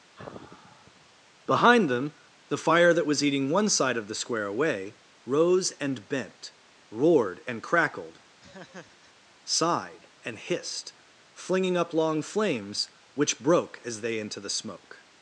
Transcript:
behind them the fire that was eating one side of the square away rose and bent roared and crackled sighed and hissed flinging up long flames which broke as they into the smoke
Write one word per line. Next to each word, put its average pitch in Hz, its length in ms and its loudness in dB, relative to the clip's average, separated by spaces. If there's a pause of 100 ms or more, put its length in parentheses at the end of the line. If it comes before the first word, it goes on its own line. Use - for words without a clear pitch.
(1500)
behind 196 420 6
them 127 240 -2 (360)
the 147 80 -2
fire 170 360 6
that 160 140 2
was 143 160 0
eating 139 260 0
one 196 200 2
side 127 280 0
of 104 120 -6
the 107 60 -8
square 107 320 -4
away 107 480 -4 (320)
rose 175 540 2
and 135 280 -6
bent - 440 -8 (380)
roared 113 560 2
and 117 160 -8
crackled 139 560 -2 (1300)
sighed 113 640 -2 (160)
and 113 140 -8
hissed - 540 -8 (420)
flinging 185 420 0
up 170 160 0
long 156 300 0
flames 127 680 -4 (240)
which 143 260 -2
broke 131 440 2
as 110 180 -8
they 117 180 -4
into 107 200 -8
the 98 100 -12
smoke - 540 -10 (180)